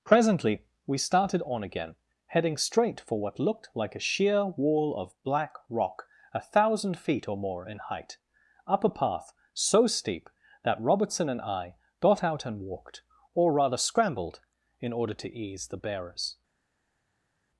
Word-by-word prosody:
Presently 175 - +5 0.2
we 135 0 -1
started 185 +4 +3
on 120 -3 -4
again, 80 -4 -7 0.3
heading 165 -2 +2
straight 225 - +2
for 115 -2 -4
what 100 -1 -5
looked 220 +1 -1
like - - -3
a - - -4
sheer 205 0 +4
wall 155 -3 +1
of 90 0 -7
black 145 +2 0
rock - - -2 0.3
a - - -3
thousand 210 -4 +3
feet 165 -3 -2
or 105 - -3
more 95 -2 -6
in 105 -1 -11
height, - - -9 0.5
up - - +1
a - - +6
path - - -3 0.2
so 225 +5 +6
steep 230 - -2 0.3
that - - +1
Robertson 205 -4 +2
and 125 -2 -3
I 90 -2 -5 0.2
got 205 -2 +5
out 155 -4 -1
and 105 -4 -7
walked, 95 - -12 0.3
or 175 -1 +5
rather 135 -3 +3
scrambled, 195 - +1 0.4
in 120 -1 -5
order 115 -2 -2
to - - -9
ease 100 -6 -8
the - - -9
bearers. 95 -3 -5
145 Hz, 155 wpm, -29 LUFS, -, 0.5 s, a